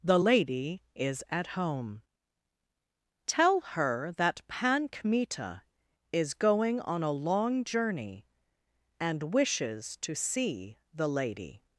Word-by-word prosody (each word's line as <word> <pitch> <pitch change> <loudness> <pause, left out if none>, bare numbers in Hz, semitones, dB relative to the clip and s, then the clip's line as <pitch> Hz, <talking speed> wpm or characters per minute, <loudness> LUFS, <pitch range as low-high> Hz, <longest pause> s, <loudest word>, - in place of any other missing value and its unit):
"The 185 +1 +6
lady 175 - +3
is 135 +1 -3
at 175 +2 -2
home." 130 - -4 1.2
"Tell 365 +4 +6
her 155 - -2
that 175 0 +1
Pan 270 +5 +1
Kmita 235 -1 -2 0.5
is 160 -5 0
going 220 - +3
on 170 -4 -3
a 150 - +1
long 200 - 0
journey 175 - -3 0.7
and 160 -2 -3
wishes 120 - +1
to 160 - -5
see 145 - -2 0.2
the 155 -1 -1
lady." 110 - -5
165 Hz, 110 wpm, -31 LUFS, 135-225 Hz, 1.2 s, The